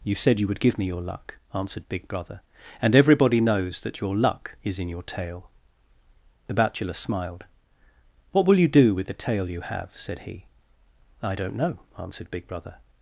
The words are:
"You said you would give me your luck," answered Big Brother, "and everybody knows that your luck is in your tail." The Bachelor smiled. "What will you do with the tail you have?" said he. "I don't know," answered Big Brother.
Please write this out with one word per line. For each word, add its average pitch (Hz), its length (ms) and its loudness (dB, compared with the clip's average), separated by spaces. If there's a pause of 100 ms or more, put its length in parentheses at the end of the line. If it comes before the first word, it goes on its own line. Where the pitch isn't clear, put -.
"You 101 120 -2
said 120 240 2
you 101 80 0
would 98 120 -4
give - 180 2
me 98 80 -2
your 90 160 -6
luck," 90 360 -12 (160)
answered 95 360 -8
Big 92 180 -8
Brother, 95 340 -10 (400)
"and 113 140 4
everybody 139 440 8
knows 101 420 0
that - 180 -10
your 98 160 -4
luck - 480 -2
is 95 160 -4
in 87 100 -6
your 85 140 -10
tail." 87 460 -10 (1000)
The 98 60 -6
Bachelor 104 400 0
smiled. 90 500 -6 (880)
"What 185 140 2
will 196 120 6
you 175 100 6
do 135 260 6
with 92 140 -4
the 98 60 -8
tail 98 360 -4
you 87 120 -8
have?" 90 320 -10
said - 260 -10
he. 92 260 -14 (760)
"I 98 140 -4
don't 95 200 -6
know," 131 240 -4 (180)
answered 90 320 -12
Big 87 180 -10
Brother. 87 300 -12 (260)